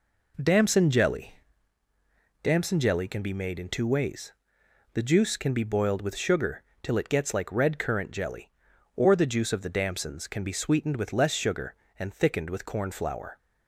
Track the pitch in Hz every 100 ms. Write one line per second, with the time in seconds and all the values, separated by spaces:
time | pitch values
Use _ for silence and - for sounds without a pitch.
0 | _ _ _ - 147 196 214 196 170 123
1 | 87 62 - - _ _ _ _ _ _
2 | _ _ _ _ - 165 175 180 123 87
3 | 95 107 98 95 95 87 90 - 117 139
4 | 123 - - _ _ _ _ _ _ 113
5 | 123 175 220 - 139 123 107 104 104 98
6 | 98 - - 180 85 - _ _ - 110
7 | - 139 143 104 92 101 147 151 - 107
8 | 90 - 82 58 - _ _ _ _ -
9 | 185 190 147 117 113 101 95 95 98 90
10 | 76 71 - 110 95 92 - 151 156 135
11 | 101 110 147 - 110 90 65 _ _ _
12 | 92 - 160 - 82 92 - 110 98 -
13 | 78 60 - - _ _